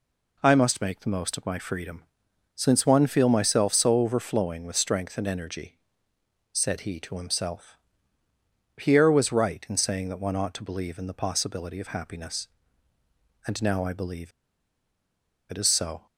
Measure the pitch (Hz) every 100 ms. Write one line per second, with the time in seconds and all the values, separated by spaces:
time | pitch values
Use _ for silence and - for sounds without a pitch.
0 | _ _ _ _ 135 139 123 - 95 92
1 | - 95 90 - - 90 - 92 87 82
2 | _ _ _ _ _ - - 127 - 135
3 | 143 - 123 117 101 113 101 - 123 117
4 | 117 120 - 117 90 82 85 - - 98
5 | 90 - 101 92 82 - - _ _ _
6 | _ _ _ _ _ - - 90 107 82
7 | - 90 87 - 90 85 - _ _ _
8 | _ _ _ _ _ _ _ - - 143
9 | 160 147 123 117 110 82 - 101 - 95
10 | 92 92 98 95 95 - 101 95 90 85
11 | 92 - 98 87 98 92 87 92 98 95
12 | - 85 85 - - _ _ _ _ _
13 | _ _ _ _ - 101 107 95 90 90
14 | 90 87 85 _ _ _ _ _ _ _
15 | _ _ _ _ _ 92 101 - 85 80
16 | _